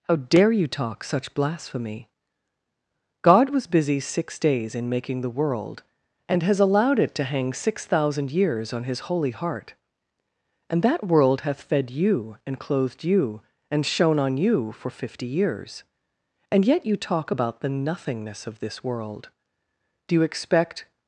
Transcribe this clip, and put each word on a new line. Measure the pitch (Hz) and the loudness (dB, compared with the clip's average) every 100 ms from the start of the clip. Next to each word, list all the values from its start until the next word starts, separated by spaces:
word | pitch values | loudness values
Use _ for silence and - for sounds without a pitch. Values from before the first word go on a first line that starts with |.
| - | 0
How | |
dare | 165 127 165 214 | -2 4 6 6
you | 226 156 | 4 0
talk | - 117 - | -2 -6 -6
such | - 139 - | -6 -6 -4
blasphemy? | - 143 165 - 131 113 107 120 _ _ _ _ _ _ _ _ _ _ _ | -2 -2 -4 -8 -8 -6 -8 -14 _ _ _ _ _ _ _ _ _ _ _
God | 170 196 277 | 6 8 6
was | 285 - | 0 0
busy | 170 143 143 | 0 2 -2
six | - - - - | -2 -6 -6 -2
days | 160 131 113 | 0 0 -2
in | 120 120 | -4 -2
making | 123 - 127 | -4 -4 -6
the | 123 | -4
world, | 120 151 120 104 113 _ _ _ _ - | -4 -2 -2 -6 -14 _ _ _ _ -2
and | 180 | 0
has | 170 196 | 2 4
allowed | 196 202 254 254 | 4 4 4 2
it | 147 | 0
to | - | -2
hang | 131 143 127 | -2 -2 -2
six | 127 - 214 | -2 -4 -4
thousand | - 165 151 143 139 | -2 0 0 -2 -2
years | 156 190 110 110 | 0 0 0 -4
on | 120 | -6
his | 123 123 | -4 -6
holy | - 175 143 | -4 -2 -2
heart; | 113 170 117 - - _ _ _ _ _ _ _ _ _ | -4 -6 -6 -10 -20 _ _ _ _ _ _ _ _ _
and | 170 | 0
that | 226 311 | 2 0
world | 185 160 131 131 | 2 6 6 4
hath | 147 139 | -2 -6
fed | - 147 123 | -2 -2 0
you, | 131 196 165 110 107 - | -2 0 0 -2 -12 -10
and | 131 | -10
clothed | - 139 131 - | -2 0 0 -2
you, | 160 196 127 107 _ _ _ | 0 2 0 -4 _ _ _
and | 151 | -2
shone | 143 - 165 151 | -2 2 2 4
on | 135 135 | 0 0
you | 202 196 110 | 2 0 -2
for | - 127 | -6 -10
fifty | - 120 - | -8 -12 -8
years: | 123 147 196 101 95 - _ _ _ _ _ _ _ | -6 -2 -2 -4 -12 -18 _ _ _ _ _ _ _
and | 196 | 2
yet | 196 339 | 4 2
you | 220 | 0
talk | 202 - 170 151 | -4 -2 -4 -2
about | 127 117 - | -2 -2 -2
the | 139 | -4
nothingness | 139 139 175 - 113 107 101 - | -2 -4 -4 -6 -6 -8 -10 -14
of | 110 | -10
this | 110 - | -10 -8
world! | 131 120 107 107 - _ _ _ _ _ _ _ - | -6 -6 -8 -10 -16 _ _ _ _ _ _ _ 0
Do | |
you | 165 | 2
expect | 160 - - 170 170 - - _ | 2 -2 2 2 2 -8 -20 _